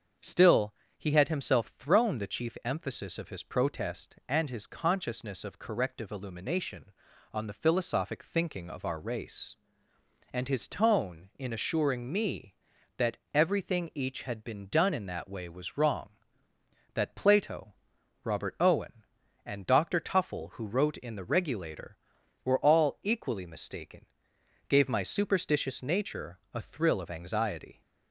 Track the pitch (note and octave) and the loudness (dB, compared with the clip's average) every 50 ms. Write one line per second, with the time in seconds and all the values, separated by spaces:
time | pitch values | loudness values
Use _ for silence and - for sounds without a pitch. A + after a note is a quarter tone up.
0 | _ _ _ _ - - - - F3+ F3+ D3 A2+ G#2 G#2+ _ _ _ _ _ _ | _ _ _ _ -4 -2 6 8 8 8 8 6 4 0 _ _ _ _ _ _
1 | - D#3 C#3+ D#3 C#3+ - D#3+ C#3+ - - C#3 A#2+ - - _ _ - C3+ F3 A3 | -2 4 4 4 4 4 2 0 2 4 4 4 2 -2 _ _ 2 4 4 4
2 | B3 A3 D3+ A2+ G2+ - - - B2 A2+ - - - A#2+ C#3 E3 - C3 A#2 - | 4 2 0 -2 -4 -4 -4 -4 -6 -6 -6 -6 -4 -4 -4 -4 -4 -2 -2 -2
3 | - F#2 - - F#2 - F#2+ F#2 - _ - B2+ B2+ C#3+ - - G#2+ F2 F2+ - | -2 -2 -4 -4 -4 -6 -8 -10 -10 _ 0 2 2 2 0 -2 -4 -4 -4 -6
4 | - _ - - _ - C3 D#3 D#3+ C3 B2+ G#2+ - - - - - E3 F#3+ F#3+ | -12 _ -16 -20 _ -2 -2 -2 -2 -2 -4 -6 -6 -6 -6 -2 0 0 0 0
5 | - - A#2 - - G#2+ F#2+ - - G2+ - _ - - A2 A2 B2+ B2+ _ - | -2 -6 -6 -6 -6 -6 -4 -4 -4 -4 -6 _ -10 -6 -2 -2 -2 -2 _ -8
6 | A2+ F#2+ A2 G2 G2 G2 F2+ F2+ F#2 A#2 E3 F#3 - - - E2+ - F#2+ _ _ | -8 -6 -6 -6 -6 -8 -8 -8 -4 -4 -4 -2 -4 -6 -10 -12 -16 -18 _ _
7 | _ - - - - _ - A2 A2 G#2+ G2+ - - D#3+ E3 F#3 F3 - - G2+ | _ -20 -20 -20 -20 _ -6 -6 -6 -6 -8 0 2 2 2 2 0 0 0 0
8 | F2+ - A2+ - - - - E3 F3 D#3+ - F#2+ E2+ F2 - D#2+ - F#2+ E2 D#2 | 0 -2 -6 -12 -12 -4 -2 -2 -2 -2 -6 -8 -8 -8 -10 -6 -4 -4 -4 -4
9 | D#2 A2 B2 A2 D2 - - - - - - _ _ _ _ _ _ _ _ _ | -4 -4 -4 -4 -6 -6 -8 -8 -8 -8 -10 _ _ _ _ _ _ _ _ _
10 | _ _ _ _ _ _ - B2+ C3 C3 C#3 A#2+ - - - - G#3 A#3 A3 D#3+ | _ _ _ _ _ _ -6 -6 -2 0 0 0 0 -2 0 2 4 4 4 4
11 | G#2+ F2+ E2+ D#2+ F2+ G2 _ - C3+ B2 A#2 G#2+ - - - D#3+ D3+ C#3+ B2+ A#2+ | 2 -2 -8 -12 -16 -20 _ -8 -6 -6 -4 -4 -4 0 0 2 2 2 0 -2
12 | A#2+ B2 D#3+ G#3 A3+ F3+ A2 E2 - - _ _ _ _ _ _ _ _ _ - | -4 -4 -2 -2 -2 -2 -4 -6 -10 -16 _ _ _ _ _ _ _ _ _ -2
13 | A#2+ A#2 - _ _ _ - D3 E3 E3 G3 G3+ - - F3+ F3+ F3 - _ C#3+ | 0 0 -2 _ _ _ 2 2 2 4 2 -2 0 0 -2 -2 -2 -4 _ -4
14 | B2+ C3 - - - C3+ A#2 A2 _ A#2 A2 G2+ G2 F#2 - D#3 F3+ G3 E3+ A#2+ | -4 -4 -4 -6 -6 -6 -6 -6 _ -8 -8 -8 -8 0 2 2 2 2 0 -2
15 | G2+ F#2+ F2+ E2+ - - F#2+ F#2 F2+ E2+ E2 F2+ F2+ - - C#3 D3+ D3+ A#2+ E2 | -4 -4 -6 -6 -6 -6 -8 -6 -6 -8 -10 -10 -10 -8 -2 2 2 2 2 0
16 | - - _ _ _ _ _ _ _ _ _ _ _ _ _ _ _ _ _ - | -6 -12 _ _ _ _ _ _ _ _ _ _ _ _ _ _ _ _ _ -2
17 | G#2 - _ - - G3+ G#3 G#3 - - F#2 - - - _ _ _ _ _ _ | -2 -2 _ 2 4 6 6 6 2 -2 -10 -10 -10 -16 _ _ _ _ _ _
18 | _ _ _ _ _ A2+ G#2 G2+ G2+ F#2+ - _ E3+ F#3 E3 A2+ E2+ - _ A2+ | _ _ _ _ _ -2 -2 -2 -2 -6 -2 _ 4 4 4 2 0 -8 _ -20
19 | _ _ _ _ _ _ _ _ _ - G#2 G2+ F#2+ - B2+ C#3+ E3+ - - E3+ | _ _ _ _ _ _ _ _ _ -10 -10 -8 2 4 4 4 4 2 -2 -2
20 | - - - F#3+ F3 - - F2 D#2+ G2+ - - A2+ G2+ G#2 B2+ D3 D3+ - - | -2 2 0 0 0 0 -8 -8 -8 -8 -8 -8 -6 -2 2 2 2 2 0 -6
21 | - A#2+ A2+ G2 F#2 F#2+ C#3 F#3 F3+ D#3+ A#2+ G2 F2 D#2+ D#2 - - - - _ | -10 -8 -8 -8 -4 0 0 0 0 0 -4 -4 -6 -8 -8 -10 -12 -16 -18 _
22 | _ _ _ _ _ _ _ _ _ C3 B2+ - - D3 D#3 E3 D#3 C#3+ - _ | _ _ _ _ _ _ _ _ _ 0 0 4 6 6 6 6 4 2 0 _
23 | - G3 A#3 - - C#3 A#2 G2 F2+ E2+ E2 - - - - F2 D#2 _ - E2+ | -2 -2 -2 -2 -2 -4 -4 -4 -4 -8 -6 -4 -4 -4 -4 -8 -10 _ -16 -20
24 | - _ _ _ _ _ _ _ _ _ _ _ _ _ C3+ C#3+ C3+ C3+ A#2+ G#2 | -20 _ _ _ _ _ _ _ _ _ _ _ _ _ 4 4 4 4 0 0
25 | F#2 - - - G#3 - G3 F3 - - D3+ C#3+ - C3+ - - - B2+ E3+ G#3 | 2 2 2 2 2 2 0 0 2 0 0 0 0 -2 -2 -2 -2 -2 -2 -2
26 | - - - F#2+ D2+ D#2 F#2 _ _ _ - A#2 - - - - D#3+ E3 B2 G2 | -2 -4 -6 -6 -8 -8 -12 _ _ _ -8 -8 -8 -8 -4 0 2 2 2 0
27 | F2 - E2+ E2 F2 F2 G#2+ G#2+ A2+ G#2+ F2 D#2 - - - _ _ _ _ _ | -2 -6 -8 -8 -4 -2 0 0 0 0 -2 -6 -10 -14 -18 _ _ _ _ _
28 | _ _ | _ _